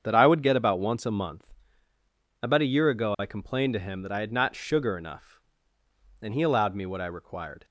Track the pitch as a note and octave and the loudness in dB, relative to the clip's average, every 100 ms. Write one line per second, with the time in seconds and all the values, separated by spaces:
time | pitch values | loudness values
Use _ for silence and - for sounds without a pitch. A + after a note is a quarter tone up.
0 | A2 A2 C3+ E3 C3+ B2+ A2+ F#2 G2+ A#2 | 4 6 8 6 4 4 2 2 0 -2
1 | A#2 G#2 F2+ D2+ - - _ _ _ _ | -4 -4 -6 -10 -20 -20 _ _ _ _
2 | _ _ _ _ B2 D3 C#3+ C#3+ D#3 A#2 | _ _ _ _ 0 2 2 2 2 2
3 | A2+ G2+ G2+ G#2 - C3 C3+ G#2+ F#2+ F#2+ | -2 -2 -4 -8 -6 -2 -2 -2 -6 -8
4 | G2 G2+ G#2+ B2 B2+ - - D#3 B2 F2+ | -6 -6 -4 -2 -2 -4 -2 0 0 -4
5 | E2 C#2+ - _ _ _ _ _ _ _ | -8 -14 -18 _ _ _ _ _ _ _
6 | - - G#2+ B2 D#3+ B2 G#2 G2 F#2 F#2 | -20 -14 -8 -2 0 2 0 -2 -8 -6
7 | F2+ F2 _ F#2 D#2+ C#2+ - | -8 -10 _ -12 -10 -14 -20